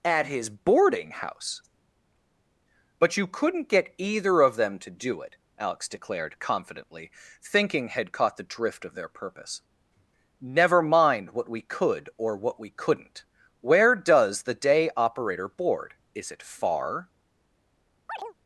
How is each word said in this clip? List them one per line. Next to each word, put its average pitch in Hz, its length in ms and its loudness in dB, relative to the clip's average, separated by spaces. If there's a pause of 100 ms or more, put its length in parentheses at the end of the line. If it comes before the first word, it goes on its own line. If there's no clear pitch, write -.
"At 160 220 0
his 127 240 -6
boarding 107 640 2
house. - 500 -12 (1400)
But 170 160 4
you 202 100 0
couldn't 320 420 -4
get 185 280 2
either 190 440 0
of 127 140 6
them 101 260 -2
to 101 100 -16
do 98 320 -6
it," - 120 -16 (220)
Alex 95 320 -6
declared 87 500 -8
confidently, 82 720 -8 (320)
thinking 190 460 -2
had 107 240 -6
caught 113 240 0
the 98 80 -14
drift 110 400 -6
of 87 100 -16
their 85 140 -12
purpose. - 520 -14 (800)
"Never 165 420 4
mind 151 500 4
what 120 180 -6
we 113 120 -6
could 95 560 -2
or 110 200 -2
what 110 240 -6
we 107 100 -12
couldn't. - 560 -4 (340)
Where 208 360 4
does 123 480 4
the 123 100 -4
day 151 420 2
operator 104 540 -2
board? - 460 -4 (180)
Is - 180 -12
it - 120 -18
far?" 90 680 -4 (1300)